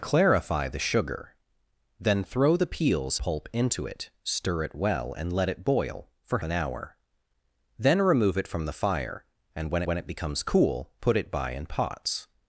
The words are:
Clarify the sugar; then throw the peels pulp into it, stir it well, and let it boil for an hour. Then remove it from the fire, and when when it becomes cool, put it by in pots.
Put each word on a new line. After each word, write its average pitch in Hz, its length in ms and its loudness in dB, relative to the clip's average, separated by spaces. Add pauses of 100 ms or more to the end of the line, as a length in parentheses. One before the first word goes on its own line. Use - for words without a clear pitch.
Clarify 98 640 2
the 67 120 -6
sugar; 71 560 -2 (640)
then 101 240 2
throw 143 340 2
the 170 100 2
peels 78 520 0
pulp 78 360 -4
into 117 320 0
it, - 240 -10 (140)
stir 82 400 -2
it - 120 -6
well, 71 380 0
and 87 180 -4
let 92 160 2
it 92 160 -4
boil 127 460 -2 (140)
for 113 200 -2
an - 80 -4
hour. 165 460 -4 (840)
Then 147 220 4
remove 120 360 4
it 95 100 0
from 82 180 -4
the 76 80 -4
fire, 73 520 -2 (300)
and 80 160 -4
when 87 140 2
when 87 120 -2
it 85 100 -8
becomes - 360 -6
cool, 76 480 2 (100)
put 113 160 2
it 98 140 -2
by 64 200 -4
in 69 140 -8
pots. - 640 -6 (220)